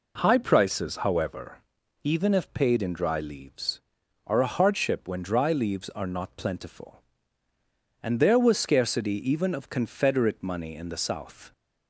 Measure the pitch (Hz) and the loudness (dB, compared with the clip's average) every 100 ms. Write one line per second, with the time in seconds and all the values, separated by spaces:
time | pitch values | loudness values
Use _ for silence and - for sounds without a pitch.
0 | _ - 185 247 - 135 98 - 80 - | _ -2 2 2 6 4 4 -2 -6 -2
1 | 104 87 76 65 60 - _ _ _ _ | 0 0 0 -6 -14 -18 _ _ _ _
2 | 147 156 202 196 - - 127 117 95 85 | -2 0 2 0 -2 0 2 2 0 -2
3 | 87 80 76 71 67 - - - _ _ | -2 -2 -6 -12 -16 -8 -8 -8 _ _
4 | _ _ - 113 127 - 190 202 - 95 | _ _ -2 0 0 2 0 2 -2 -4
5 | - 92 90 113 147 156 107 98 - - | -4 -8 0 0 2 0 0 -2 -6 -6
6 | 95 92 92 - 104 92 - - - - | -4 -4 -8 -6 -4 -4 -10 -16 -20 -20
7 | _ _ _ _ _ _ _ _ _ _ | _ _ _ _ _ _ _ _ _ _
8 | 113 117 160 240 240 208 - 139 117 - | -4 4 4 6 4 2 2 2 4 -2
9 | 104 101 131 151 185 143 - 123 113 - | -2 -2 -2 0 0 -4 -4 -4 -4 2
10 | 135 135 113 - 92 87 80 78 85 82 | 2 4 0 0 -6 -4 -6 -8 -8 -6
11 | - 85 - - - _ _ _ | -6 -6 -8 -18 -20 _ _ _